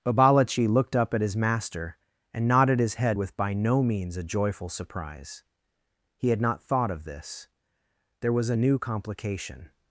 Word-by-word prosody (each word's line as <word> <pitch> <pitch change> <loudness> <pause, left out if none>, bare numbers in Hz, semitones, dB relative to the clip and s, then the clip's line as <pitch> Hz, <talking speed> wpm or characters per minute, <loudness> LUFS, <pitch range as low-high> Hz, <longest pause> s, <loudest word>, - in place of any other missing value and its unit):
Babalatchi 130 -1 +5
looked 130 +4 +2
up 115 -2 +1
at 115 - +1
his 105 -1 -1
master 110 -7 -2 0.4
and 115 +1 -1
nodded 130 +1 +5
his 115 -3 +1
head 115 -3 0
with 100 -2 -5
by 100 0 -2
no 115 +7 +2
means 95 -7 -2
a 90 - -6
joyful 100 +1 -3
surprise. 80 -5 -10 0.7
He 125 - -1
had 115 -2 +1
not 115 0 -1
thought 125 -6 0
of 80 -4 -8
this; 75 -1 -12 0.7
there 120 0 0
was 120 0 0
a 120 - 0
new 130 +4 +3
complication. 105 -3 -7
110 Hz, 170 wpm, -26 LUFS, 95-120 Hz, 0.7 s, Babalatchi